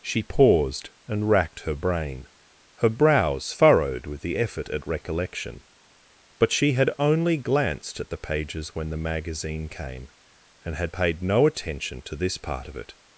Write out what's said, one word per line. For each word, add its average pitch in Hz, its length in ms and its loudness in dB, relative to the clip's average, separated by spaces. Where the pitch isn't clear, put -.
She - 220 -2
paused 87 680 4
and 107 220 -2
racked 95 320 2
her 78 140 -2
brain, 76 540 -4
her 117 140 2
brows 113 600 2
furrowed 71 560 4
with 73 140 -8
the 87 160 -2
effort - 320 -4
at 76 180 -4
recollection, 80 760 -6
but - 140 2
she 147 180 2
had 127 260 2
only 160 400 2
glanced 123 640 -2
at - 100 -6
the 80 80 -6
pages 78 560 -6
when 80 180 -6
the 80 120 -4
magazine 80 640 -6
came, 65 420 -12
and 80 120 -6
had 85 180 -4
paid 87 300 0
no 104 240 4
attention 71 560 -6
to - 140 -10
this 90 220 -2
part 67 300 -8
of 67 80 -14
it. - 200 -14